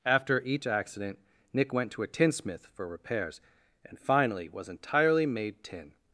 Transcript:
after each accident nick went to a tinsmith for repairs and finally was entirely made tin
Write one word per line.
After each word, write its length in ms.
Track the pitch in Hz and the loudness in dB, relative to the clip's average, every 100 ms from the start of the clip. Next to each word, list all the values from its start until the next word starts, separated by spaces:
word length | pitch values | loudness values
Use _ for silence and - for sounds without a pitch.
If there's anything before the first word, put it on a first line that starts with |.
after 360 | 127 131 - 131 | 4 2 4 0
each 240 | 127 139 | 0 -2
accident 540 | 127 104 - 101 101 98 _ _ _ | 0 -2 -2 -6 -6 -8 _ _ _
nick 220 | 127 135 | 0 2
went 180 | 123 117 | 0 -2
to 80 | - | -4
a 60 | 104 | -6
tinsmith 600 | - 165 - 101 85 - | 4 4 4 -6 -8 -12
for 200 | - 90 | -10 -10
repairs 540 | 85 - 117 82 - _ _ _ _ | -10 -4 -4 -4 -8 _ _ _ _
and 160 | - - | -20 -10
finally 480 | - 139 127 98 82 | 2 4 4 0 -8
was 220 | 98 92 | -10 -10
entirely 560 | 90 - 147 160 160 156 | -12 -2 2 4 4 2
made 380 | 113 107 101 | 0 -4 -8
tin 300 | - 87 73 _ _ | -14 -14 -14 _ _